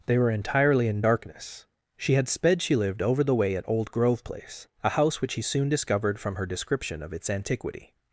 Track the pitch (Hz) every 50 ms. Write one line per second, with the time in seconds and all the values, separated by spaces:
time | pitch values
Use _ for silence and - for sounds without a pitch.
0 | _ - 120 123 123 117 113 107 104 - - 139 143 147 143 127 120 110 104 104
1 | 104 110 117 110 - - - - - - - - - _ _ _ _ _ _ _
2 | - - 131 139 127 - - - - 165 185 175 - - 151 117 101 98 95 107
3 | 92 110 127 139 147 139 131 117 101 98 95 90 - - 113 113 110 - - 120
4 | 117 123 123 120 _ - - - - - - - - _ _ _ - 113 - -
5 | 147 160 - - - 127 - 123 113 - - 139 139 139 151 143 - - 104 101
6 | 110 104 101 - - 104 95 98 95 92 92 - - - 139 131 - - 82 78
7 | 76 82 82 82 - - 101 98 101 - 131 - - 78 - - - _ _ _
8 | _ _